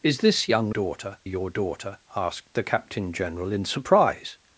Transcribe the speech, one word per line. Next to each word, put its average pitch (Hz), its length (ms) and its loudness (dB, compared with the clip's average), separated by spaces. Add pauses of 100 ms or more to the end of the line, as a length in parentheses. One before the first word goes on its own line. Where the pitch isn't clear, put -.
"Is 151 160 2
this - 280 4
young 110 240 2
daughter 98 540 -4
your 92 260 -4
daughter?" 98 480 -4 (180)
asked - 400 -4
the 113 100 0
Captain 98 500 -4
General 90 400 -4
in 101 100 -2
surprise. - 760 2 (180)